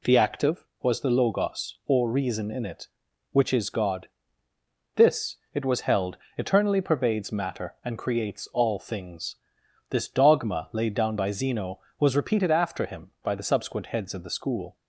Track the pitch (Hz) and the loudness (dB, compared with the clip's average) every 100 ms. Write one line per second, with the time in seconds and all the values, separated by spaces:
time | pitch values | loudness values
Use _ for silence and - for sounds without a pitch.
0 | - 123 107 - 147 165 _ _ 127 117 | 4 4 4 2 -2 -2 _ _ -2 0
1 | 135 123 120 98 90 - - - - 131 | 2 2 2 0 -4 -6 -12 -12 0 0
2 | 120 131 127 107 107 123 107 - - _ | 2 0 0 -2 -4 -4 -6 -8 -16 _
3 | _ _ _ 139 135 127 98 113 104 92 | _ _ _ 2 2 0 0 -2 -2 -2
4 | - _ _ _ _ _ _ _ _ - | -10 _ _ _ _ _ _ _ _ 6
5 | 214 - - - _ 151 135 127 - 107 | 6 6 -10 -12 _ -4 -2 -2 2 2
6 | 92 - _ - - 196 208 196 190 147 | 0 -6 _ -8 2 2 4 0 0 2
7 | 123 107 - 104 95 - 87 _ 123 113 | 2 0 -2 -4 -4 -6 -10 _ -10 -6
8 | - 117 107 - - 120 117 101 - 107 | -2 -2 -2 -8 -6 0 0 -2 -4 -8
9 | 92 85 - - _ _ _ _ _ 123 | -6 -12 -12 -14 _ _ _ _ _ -4
10 | - - 143 151 120 85 - 110 113 107 | -2 4 6 6 0 -4 -4 -4 -2 0
11 | 110 107 98 101 135 117 95 95 _ _ | -2 0 -2 -2 -4 -2 -6 -10 _ _
12 | 147 127 - 214 180 156 175 - 101 85 | 2 2 0 0 2 2 0 -4 -6 -6
13 | 85 _ - 101 - 135 - 107 92 117 | -14 _ -4 -4 0 -2 0 -8 -4 -6
14 | 98 92 98 - 139 117 80 _ | -6 -10 -8 -6 -4 -4 -6 _